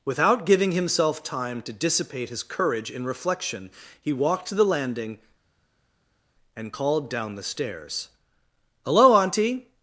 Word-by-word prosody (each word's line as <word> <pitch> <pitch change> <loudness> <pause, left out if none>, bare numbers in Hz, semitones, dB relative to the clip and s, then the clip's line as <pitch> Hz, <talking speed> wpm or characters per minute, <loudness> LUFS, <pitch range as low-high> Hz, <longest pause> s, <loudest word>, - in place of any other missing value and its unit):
Without 200 - +2
giving 195 -1 +5
himself 170 -3 +1
time 125 -5 -6
to 115 - -10
dissipate 150 -2 -1
his 120 -2 -6
courage 110 0 -2
in 125 -1 -8
reflection, 130 - -4 0.3
he 150 - -3
walked 150 +6 -1
to 200 - -5
the 215 +1 +5
landing, 120 - -3 1.4
and 110 -1 -11
called 145 -1 -1
down 110 -4 -6
the 100 - -12
stairs, - - -6 0.8
"Hello, 250 +3 +8
Auntie!" 215 +5 +2
150 Hz, 135 wpm, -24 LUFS, 120-185 Hz, 1.4 s, Hello